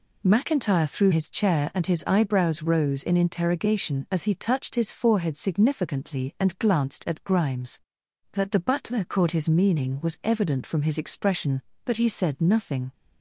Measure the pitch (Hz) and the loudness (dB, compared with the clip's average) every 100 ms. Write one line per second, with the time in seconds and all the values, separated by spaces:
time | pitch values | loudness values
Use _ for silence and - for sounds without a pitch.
0 | _ _ 185 220 - 302 - 180 156 - | _ _ 2 2 2 -2 2 0 0 2
1 | 196 165 156 - 208 160 147 185 170 165 | 2 2 -2 -2 0 2 0 -2 -2 -2
2 | - 196 214 202 170 156 156 165 147 139 | 2 0 2 2 2 0 0 2 2 -2
3 | - 175 175 - 170 175 214 214 - 139 | 0 2 2 0 -2 0 0 -2 -2 -4
4 | - 185 214 196 - 262 - - 220 - | -2 -2 -2 -2 -2 -2 -2 -2 -4 0
5 | 233 208 165 151 202 180 226 - 160 135 | 0 2 0 -2 -2 2 2 2 -4 -4
6 | - 135 131 _ 190 - 220 165 135 - | -4 -6 -6 _ -2 0 2 2 0 -4
7 | - 170 - 185 147 127 123 - _ _ | -6 -8 0 0 0 -2 -6 -12 _ _
8 | _ _ _ - 196 196 175 277 - 247 | _ _ _ -4 0 0 0 -2 -2 -4
9 | 185 202 170 165 151 160 196 160 131 135 | -2 0 2 2 2 2 4 2 -2 -2
10 | 165 - - 226 175 135 - 156 151 156 | -4 -2 -2 0 0 0 -2 -2 0 -2
11 | - - 202 180 143 135 - - - 226 | -4 -2 -2 0 -2 -2 -6 -12 -6 0
12 | 233 - 170 139 165 220 - 131 127 _ | 0 0 -2 2 2 2 0 -6 -6 _
13 | _ _ | _ _